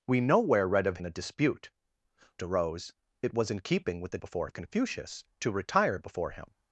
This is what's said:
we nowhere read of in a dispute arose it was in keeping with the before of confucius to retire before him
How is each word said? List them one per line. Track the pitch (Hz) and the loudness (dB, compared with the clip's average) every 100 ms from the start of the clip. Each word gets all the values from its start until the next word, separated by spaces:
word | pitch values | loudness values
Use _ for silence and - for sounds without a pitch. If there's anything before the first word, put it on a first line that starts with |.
| - | 2
we | 127 | 2
nowhere | 123 196 208 107 95 | 6 4 6 4 6
read | 98 95 | 4 2
of | 90 | -2
in | |
a | 87 | -8
dispute | 87 - - 143 - - _ _ _ _ _ _ - | -8 -10 0 0 0 -12 _ _ _ _ _ _ -10
arose | 87 92 82 85 - _ _ _ | -2 0 0 -4 -12 _ _ _
it | 120 | -2
was | 113 110 | 0 0
in | 104 | -2
keeping | - 185 - 87 | -2 -2 0 -4
with | 90 | -6
the | 98 | -8
before | - 90 | -6 -4
of | 78 | -4
confucius | - 85 208 254 - 69 - - _ | -6 -4 -2 -2 -4 -10 -14 -18 _
to | 127 | -2
retire | 98 92 190 202 92 | -2 0 0 2 -2
before | 92 - 78 | -8 -6 -6
him | - - _ _ | -6 -18 _ _